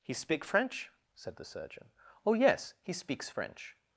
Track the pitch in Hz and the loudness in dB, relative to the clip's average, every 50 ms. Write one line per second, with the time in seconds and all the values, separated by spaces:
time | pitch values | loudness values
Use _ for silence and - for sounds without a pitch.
0 | _ - 190 - - - 160 147 - - - 196 262 254 - - - - _ _ | _ -4 -4 -4 0 0 0 0 0 2 4 4 4 4 -4 -8 -10 -12 _ _
1 | _ _ _ - - - - - - - - - 78 - - - - - _ _ | _ _ _ -12 -12 -12 -10 -10 -14 -10 -10 -10 -10 -10 -12 -18 -20 -20 _ _
2 | - - - - _ 208 226 220 262 269 - - - - - _ _ - 175 - | -20 -20 -20 -2 _ 2 4 8 6 6 6 4 -2 -14 -16 _ _ -6 -6 -6
3 | - - 139 - - - - - - - - - - - - _ _ _ _ | -2 -4 -4 -4 -4 -8 -6 -6 -6 -6 -8 -14 -16 -16 -18 _ _ _ _